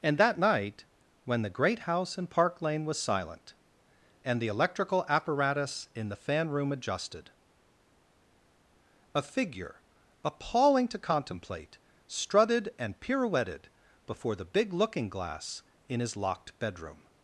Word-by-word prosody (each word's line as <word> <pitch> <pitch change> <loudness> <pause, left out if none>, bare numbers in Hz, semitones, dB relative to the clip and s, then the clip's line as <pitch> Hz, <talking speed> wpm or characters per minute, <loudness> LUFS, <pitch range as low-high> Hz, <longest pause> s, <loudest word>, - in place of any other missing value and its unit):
And 150 -1 +3
that 215 -3 +6
night, 105 - +2 0.4
when 120 -2 +1
the 105 - -3
great 220 - +2
house 175 +2 -1
in 180 -1 -4
Park 170 +1 +2
Lane 155 -1 -1
was 155 -1 -1
silent, 95 -9 -3 0.7
and 120 -2 0
the 115 - 0
electrical 180 - +1
apparatus 145 -2 +1
in 110 -2 -5
the 100 - -6
fan 155 +9 0
room 145 -1 0
adjusted, 130 -3 -6 1.8
a 145 - +2
figure, 260 -1 -4 0.4
appalling 255 0 +4
to 215 -3 -6
contemplate, 125 - -4 0.3
strutted 220 +1 +3
and 115 -6 -6
pirouetted 255 -2 0 0.4
before - - -4
the - - -10
big 205 -1 +1
looking 205 - +1
glass 90 -5 -7 0.2
in 120 -1 -2
his 115 -3 -3
locked 95 -2 -4
bedroom. - - -7
155 Hz, 130 wpm, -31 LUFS, 120-200 Hz, 1.8 s, that